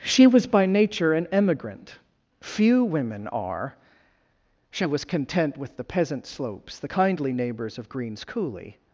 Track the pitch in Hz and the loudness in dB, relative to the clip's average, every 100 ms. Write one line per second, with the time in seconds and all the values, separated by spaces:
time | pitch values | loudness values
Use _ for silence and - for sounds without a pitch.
0 | - - 262 240 165 208 190 202 214 - | 0 8 8 8 4 2 4 4 2 2
1 | 165 160 175 196 202 143 110 101 - - | 2 2 0 2 2 0 -4 -12 -20 -20
2 | _ _ _ _ - - 220 254 233 156 | _ _ _ _ -12 0 4 4 2 -2
3 | 117 104 104 113 90 87 104 - _ _ | -4 -6 -6 -6 -4 -6 -6 -10 _ _
4 | _ _ _ _ _ _ _ - 170 143 | _ _ _ _ _ _ _ -6 -2 -2
5 | - 165 131 175 156 139 135 - - 185 | -2 -4 0 0 0 -4 -12 -12 -6 -2
6 | 165 135 - - 123 98 - - - 190 | -2 -4 -10 -8 -8 -8 -16 -14 -6 0
7 | 190 175 135 127 123 113 110 - 110 135 | 2 2 -2 -2 -4 -4 -8 -10 -10 -8
8 | 117 107 - 240 170 92 - - _ | -8 -10 -8 -6 -6 -6 -14 -20 _